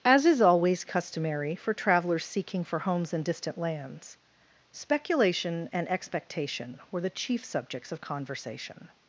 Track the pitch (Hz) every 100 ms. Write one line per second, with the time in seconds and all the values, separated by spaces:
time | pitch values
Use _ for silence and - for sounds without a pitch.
0 | 247 269 311 277 196 175 180 180 - 180
1 | - 160 160 147 147 175 - 220 220 175
2 | 175 165 - 202 - 180 170 160 190 175
3 | 170 165 156 165 165 - 165 156 135 147
4 | - - _ _ _ _ _ - - 294
5 | - 320 202 175 175 170 165 180 170 185
6 | - 165 - - 143 - 123 123 - 180
7 | 180 - - 240 - 143 127 127 - 160
8 | - 143 135 135 120 123 - - - _